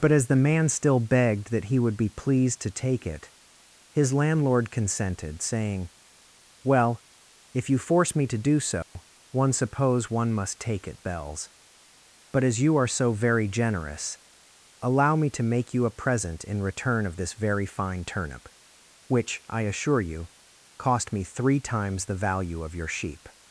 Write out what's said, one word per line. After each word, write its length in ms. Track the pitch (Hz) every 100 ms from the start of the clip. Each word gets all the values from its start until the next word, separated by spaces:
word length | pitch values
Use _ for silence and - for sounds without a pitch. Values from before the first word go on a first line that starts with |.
But 100 | 156
as 160 | 151 120
the 80 |
man 320 | 135 139 160 160
still 320 | - 147 131
begged 520 | 113 127 123 104 104
that 140 | 113
he 120 | 98 131
would 180 | 120
be 140 | 104 107
pleased 500 | - - 135 127 -
to 100 | 101
take 340 | - 131 127
it, 260 | - 76 - - - - - - _
his 200 | - 139
landlord 600 | 135 151 160 139 123 113
consented, 720 | - 101 - 98 87 78 80
saying," 500 | - 117 107 98 87 - - - - - - -
Well, 400 | 127 135 120 113 _ - _ _ _
if 160 | 127 -
you 80 | 135
force 380 | - 170 170
me 100 | 156 135
to 100 | 110
do 220 | 131 151
so, 440 | - 90 - - - - -
one 240 | 131 135
suppose 560 | 127 117 - 135 123 117
one 240 | 113 117
must 260 | 110 95 -
take 280 | 117 101 -
it; 160 | -
bells 480 | 95 87 73 76 - - - - - - - _ -
but 120 | 135
as 180 | 127 113
you 140 | 147 151
are 100 | 123
so 240 | - 123
very 360 | 107 120 117 104
generous, 680 | 104 117 98 76 73 - - - - - - - -
allow 340 | 123 131 143
me 140 | 160 147
to 140 | -
make 300 | 113 120 123
you 120 | 123
a 60 | 120
present 520 | - 135 120 90 80
in 180 | - 104
return 420 | 98 - 131 113
of 120 | 101 82
this 160 | 87
very 320 | - 107 101
fine 400 | 98 - 95 90
turnip, 440 | 87 104 78 62 - - - - - - -
which, 360 | 123 110 - -
I 120 | 113
assure 400 | 104 - - 139
you, 280 | 87 80 82 - - - - -
cost 340 | 131 123 -
me 120 | 104
three 360 | 92 - 127 139
times 460 | - 113 101 95
the 100 | -
value 480 | 95 101 95 90 82
of 100 | 80
your 140 | 85 80
sheep." 420 | - 82 73 - - -